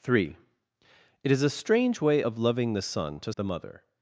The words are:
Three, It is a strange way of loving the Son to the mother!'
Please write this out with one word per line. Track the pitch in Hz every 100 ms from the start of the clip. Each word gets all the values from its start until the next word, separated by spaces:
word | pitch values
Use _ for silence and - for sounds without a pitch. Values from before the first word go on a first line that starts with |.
Three, | - 120 78 - _ _ _ _ _ _ _ _
It | 139
is | 135
a | 143
strange | - - 220 247 226
way | 151 147
of | 120 113
loving | 117 120 120
the | 104
Son | - 107 78 73
to | - 107
the |
mother!' | 98 85 50 50 _ _